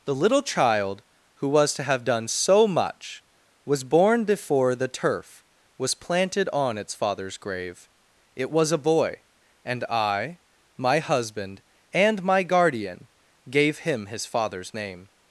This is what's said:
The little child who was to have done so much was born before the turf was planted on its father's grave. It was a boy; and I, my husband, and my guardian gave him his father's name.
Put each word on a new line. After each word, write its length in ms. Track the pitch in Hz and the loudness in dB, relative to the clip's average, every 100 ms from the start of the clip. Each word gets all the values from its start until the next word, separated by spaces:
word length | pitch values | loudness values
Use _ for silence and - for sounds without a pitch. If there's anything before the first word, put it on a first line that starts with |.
The 100 | - | -4
little 260 | 135 190 277 | 0 2 2
child 640 | - 180 127 107 98 101 _ _ _ | 0 0 2 2 -2 -6 _ _ _
who 140 | _ 139 | _ 2
was 240 | 147 147 | 4 4
to 80 | - | 0
have 200 | 135 131 | -2 0
done 240 | 117 117 113 | 0 -2 -2
so 400 | - - 196 226 | -2 4 6 6
much 560 | 156 95 - - - _ _ _ _ | 2 -2 -6 -16 -18 _ _ _ _
was 180 | - 139 | -4 -4
born 400 | 131 160 196 233 | 2 4 6 4
before 520 | 208 196 - 139 127 | 0 -2 0 2 2
the 120 | 123 127 | 0 -4
turf 560 | - 160 95 - - _ _ _ - | -2 -2 -2 -8 -20 _ _ _ -8
was 180 | 131 | -6
planted 540 | - - 175 185 196 190 | -6 -2 -2 0 -2 -2
on 260 | 143 135 107 | 0 -2 -4
its 180 | 98 | -8
father's 420 | - 110 98 95 - | -4 -2 -2 -8 -10
grave. 500 | 104 92 90 87 - _ _ _ _ | -8 -6 -8 -12 -20 _ _ _ _
It 140 | - 131 | -8 -2
was 220 | 156 156 | 0 2
a 60 | 160 | 0
boy; 440 | 143 160 104 - _ _ _ _ | 2 2 0 -4 _ _ _ _
and 200 | - 123 | -8 -6
I, 560 | 120 113 107 101 127 175 _ _ _ | -2 0 0 0 -4 -10 _ _ _
my 240 | - 127 151 | -4 0 0
husband, 600 | 156 139 113 107 95 98 _ _ _ | 2 -2 -2 -8 -10 -14 _ _ _
and 300 | 165 208 214 | 2 2 2
my 180 | 185 190 | 2 0
guardian 680 | 180 180 175 120 98 90 - _ _ _ - | 2 4 4 0 -8 -10 -18 _ _ _ -2
gave 300 | 135 147 147 | 2 2 0
him 280 | 165 127 101 | -4 -4 -4
his 180 | 110 | -10
father's 480 | - 120 107 95 90 | -4 -2 -2 -4 -10
name. 360 | 110 104 90 95 _ _ | -10 -10 -12 -20 _ _